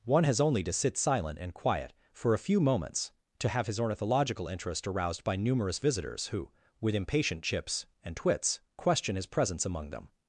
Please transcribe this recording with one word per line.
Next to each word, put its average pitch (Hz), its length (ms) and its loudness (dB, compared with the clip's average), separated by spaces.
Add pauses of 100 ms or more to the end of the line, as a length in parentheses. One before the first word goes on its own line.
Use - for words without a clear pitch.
One 143 180 4
has 135 180 4
only 143 220 4
to 87 100 -2
sit - 240 0
silent 85 420 0
and 87 140 -8
quiet 78 400 -2 (200)
for 117 200 2
a - 100 0
few 196 180 4
moments 131 500 0 (280)
to 120 100 2
have 123 160 0
his 110 140 -4
ornithological 110 680 0
interest 87 400 -6
aroused 90 360 -2
by 98 120 0
numerous 107 420 0
visitors, 90 500 -2
who, - 240 -6 (280)
with 110 160 2
impatient 101 480 0
"chips" - 420 -4 (160)
and 82 140 -8
"twits" - 460 0 (160)
question 151 380 0
his 95 100 -4
presence 98 400 0
among 78 240 -4
them. 58 180 -10 (220)